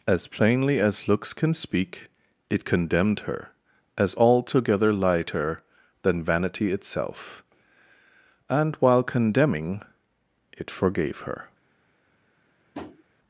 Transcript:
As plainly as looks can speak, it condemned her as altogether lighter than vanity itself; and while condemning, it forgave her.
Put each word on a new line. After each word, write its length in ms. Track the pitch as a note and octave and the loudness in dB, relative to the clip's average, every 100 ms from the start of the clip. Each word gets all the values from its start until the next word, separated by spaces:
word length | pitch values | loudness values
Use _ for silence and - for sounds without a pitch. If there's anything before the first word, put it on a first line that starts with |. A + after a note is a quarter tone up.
| - | 0
As 200 | F2+ - | 0 -2
plainly 520 | - A2 B2 C#3 C3+ | 2 2 4 2 2
as 280 | G#2 F#2+ - | 2 0 0
looks 240 | G#2 - | 0 0
can 220 | - D#3+ | -2 -2
speak, 560 | E3 - F#2 F#2 - - _ _ _ _ | 0 -2 -2 -2 -8 -20 _ _ _ _
it 160 | C#2+ | -4
condemned 560 | - F#2 E2 E2+ G#2 G2+ | 0 0 2 2 2 -2
her 300 | - B1 - _ _ _ _ - | -4 -8 -10 _ _ _ _ -2
as 180 | G2 | -2
altogether 800 | - A#2 B2 B2 C3+ A#2 G2+ G#2+ | 4 4 4 2 0 2 2 2
lighter 720 | G2+ F#2 E2+ D#2+ E2+ D2+ D#2+ _ _ _ _ | 2 2 0 -2 -4 -4 -6 _ _ _ _
than 200 | G2 F2 | -2 -2
vanity 480 | D#2+ E2+ F2+ - G#2 | -2 -2 -2 -2 -4
itself; 720 | G2 - - G1+ - - - _ _ _ _ _ _ _ _ _ _ _ | -4 -6 -6 -6 -8 -18 -20 _ _ _ _ _ _ _ _ _ _ _
and 280 | C3+ D#3 D3 | -2 -2 2
while 260 | B2+ B2 | 4 4
condemning, 760 | B2 B2 A2+ A2 D3 D#2 D#2+ G2+ - _ _ _ _ _ _ | 2 0 2 2 2 0 -6 -10 -12 _ _ _ _ _ _
it 140 | - - | -16 -14
forgave 520 | - F#2+ F#2+ D2 - | -2 0 0 -4 -6
her. 280 | - - - _ _ _ _ _ _ _ _ _ _ _ _ - - - _ _ | -10 -10 -14 _ _ _ _ _ _ _ _ _ _ _ _ -18 -18 -20 _ _